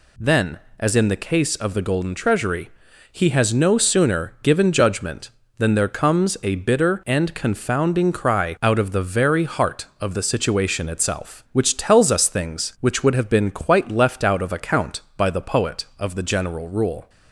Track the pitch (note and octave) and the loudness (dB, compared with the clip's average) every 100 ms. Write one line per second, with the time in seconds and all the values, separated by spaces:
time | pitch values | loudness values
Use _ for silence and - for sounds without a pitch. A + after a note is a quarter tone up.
0 | _ - A#2 D3+ F2 D#2+ - - A2 A2+ | _ -6 0 2 0 -8 -18 -4 0 2
1 | G#2+ F#2+ - E3 C#3+ - G#2+ G2 F#2 F#2 | 2 0 -2 -2 0 -4 -4 -4 -2 -2
2 | F#2 F#2 A#3 A3 A2 E2+ E2+ - - - | -2 -4 0 0 0 -4 -8 -20 -20 -20
3 | _ - F3 C3 A2 A#2+ E3+ A3 - G3 | _ 0 2 4 2 2 2 2 2 2
4 | D3 E2+ F2 - C3+ D3+ G3 D3 A#2 G#2 | 2 2 -4 -2 2 4 4 4 2 2
5 | F2+ D2 - _ _ - A2 G#2 G2+ - | -8 -10 -16 _ _ -2 2 2 0 0
6 | D3 E3+ F#3+ - G2+ F#2+ F#2+ C3 E3 F#3+ | 2 2 0 -2 -4 -2 -2 0 0 -2
7 | - C3+ E3 - A#2+ G2+ - B2+ E3 F3 | -2 -2 -2 -2 -4 -4 -4 -2 0 0
8 | F3+ - C3 G#2+ F2 E2 A2+ A2 G2 F#2+ | 0 0 0 0 -2 -2 0 2 0 -2
9 | F2+ G#2+ C#3 D#3+ D#3+ - G2 - - _ | -2 0 2 0 -2 -2 -2 -2 -18 _
10 | G#2 F#2+ - A#2+ - G2 F#2+ - E2 E2 | -6 -4 -4 -2 0 0 0 -2 -6 -4
11 | - D2+ - - _ C3 - - - A3 | -4 -4 -10 -20 _ 0 0 -4 4 6
12 | F3+ G2 - G2 E2 D#2 - - B2 - | 6 2 0 -2 -4 -8 -10 -2 -2 2
13 | C3+ B2+ A2 A2 G2+ - - F#3 - A2 | 2 2 2 2 2 -2 2 2 2 2
14 | B2+ - G#2+ G2 F#2 E2+ - D3 D#2 - | 2 2 0 0 -2 -6 -2 -2 -2 -10
15 | _ - F#2+ F2 - B2+ F2 - - - | _ -2 -2 -2 -2 0 0 -6 -14 -8
16 | G2+ F2+ F2+ G2 F2+ E2 E2 G2+ G#2+ D#2 | -6 -6 -4 -2 -2 -6 -6 -2 -2 -4
17 | - _ _ | -14 _ _